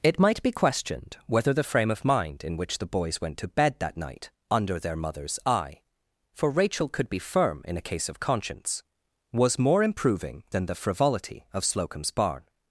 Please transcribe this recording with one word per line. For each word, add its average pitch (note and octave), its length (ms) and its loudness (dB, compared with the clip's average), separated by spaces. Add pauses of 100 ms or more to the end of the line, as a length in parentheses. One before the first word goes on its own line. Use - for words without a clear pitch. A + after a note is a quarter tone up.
It D#3+ 160 4
might G#3 220 4
be B3 100 2
questioned - 640 -2 (100)
whether A#2 260 4
the C#3+ 100 2
frame A2 280 2
of G#2+ 120 -4
mind F#2+ 400 0
in D#2+ 140 -4
which F2 220 -4
the F#2+ 80 -4
boys E2+ 340 -2
went D#2+ 160 -6
to - 100 -6
bed D3 320 2
that - 180 -4
night D2+ 340 -10 (180)
under G2 300 0
their D#2+ 160 -4
mother's D#2 500 -6
eye, F2 360 -2 (520)
for - 160 0
Rachel E3 400 0
could - 180 -2
be F#2 120 -4
firm G2+ 460 0
in E2+ 120 -4
a E2 40 -4
case - 280 -6
of D#2+ 100 -14
conscience, - 640 -4 (500)
was A#2+ 280 2
more D#3 240 4
improving G#2 680 0
than F#2 160 0
the F2 80 -6
frivolity A2 800 -2
of G2 100 -2
Slocum's D#2+ 460 -2
barn. E2+ 340 -2 (260)